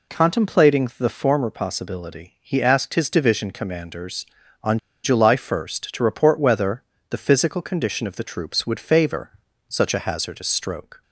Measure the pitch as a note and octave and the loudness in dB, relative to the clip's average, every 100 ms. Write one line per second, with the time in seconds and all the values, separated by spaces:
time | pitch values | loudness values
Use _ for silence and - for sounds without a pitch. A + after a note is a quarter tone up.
0 | _ - E3+ A#3 G3+ - D3+ C#3 B2+ - | _ 0 2 2 0 6 6 6 -2 -2
1 | A#2+ - C#3 C#3+ A#2+ - F#2+ - F2+ F#2 | -4 0 0 0 -2 -4 -6 -6 -8 -8
2 | E2+ D2+ F2 _ - C3+ B2 C3+ - - | -8 -12 -18 _ -4 0 2 2 2 -2
3 | D3+ D#3+ C3+ A2 G2+ - G2+ F2 E2+ F2 | 0 2 2 2 -4 -8 -8 -8 -10 -12
4 | F2+ - - _ _ _ A2 A2 _ _ | -10 -12 -14 _ _ _ -2 -2 _ _
5 | - A#2+ A2 C3 - F2+ - - - - | 0 6 6 4 0 -4 -4 -8 -10 -2
6 | A#2 - D#3 D3+ C#3 G#2+ G2 A#2 _ _ | -2 4 2 4 2 2 0 -4 _ _
7 | _ C3 - C#3 D#3 F3+ - F3 G#2+ - | _ -6 2 4 4 -2 -4 -2 -2 -4
8 | G#2+ - - - D#2+ - - A2 - D#3+ | -6 -6 -8 -8 -6 -6 -4 -6 2 2
9 | D#3 D2 - _ _ _ _ - A2+ G2 | 2 -4 -10 _ _ _ _ -2 0 0
10 | - D#2+ - F2 - - - E2 _ - | -4 -4 -6 -6 -4 -4 -4 -8 _ -20
11 | _ | _